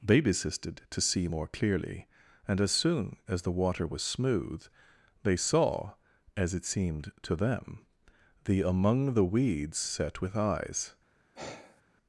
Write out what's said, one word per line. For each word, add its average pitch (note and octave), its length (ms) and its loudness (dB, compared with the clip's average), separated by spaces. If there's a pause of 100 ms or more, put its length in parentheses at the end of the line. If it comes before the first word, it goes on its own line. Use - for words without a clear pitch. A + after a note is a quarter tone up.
They G#2+ 160 8
desisted F2 680 -2
to - 120 -4
see F2+ 260 0
more D#2+ 240 -4
clearly, - 580 -2 (400)
and G2 140 0
as G2+ 100 4
soon D3+ 460 0 (100)
as F#2 160 -2
the F#2+ 80 -2
water F2+ 360 0
was D2 160 -6
smooth, G#2+ 640 -2 (600)
they F#2+ 100 4
saw, - 600 0 (420)
as F#2 180 0
it E2+ 100 -4
seemed E2 460 -2 (120)
to F2 120 -2
them, G#2+ 500 -4 (600)
the F#2+ 160 4
among G#2+ 540 4
the G#2 100 6
weeds F2 520 0
set - 440 -4
with F#2 160 -4
eyes. - 580 -4 (1160)